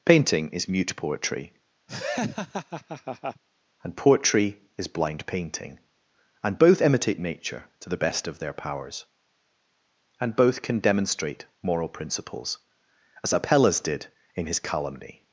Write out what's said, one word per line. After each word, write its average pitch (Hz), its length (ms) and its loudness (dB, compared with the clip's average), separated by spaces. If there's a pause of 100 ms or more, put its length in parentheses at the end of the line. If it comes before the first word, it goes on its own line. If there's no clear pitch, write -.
Painting 95 440 4
is - 180 -6
mute 92 280 -2
poetry, - 580 -6 (2250)
and 90 140 -8
poetry 107 640 4 (160)
is 92 100 -6
blind 78 380 -4
painting, 82 540 -8 (640)
and 101 160 -2
both 175 240 8
imitate 117 380 4
nature 85 460 -8 (140)
to - 100 -16
the 87 80 -2
best 82 300 -2
of 76 120 -10
their 73 140 -6
powers, 69 520 -10 (1120)
and 117 160 -4
both 123 260 4
can 117 180 -2
demonstrate 98 680 0 (160)
moral 85 260 0
principles, - 720 -8 (640)
as 92 100 -2
Apelles 104 460 4
did - 280 -4 (280)
in 87 100 -4
his 82 140 -4
Calumny. 71 600 -6 (120)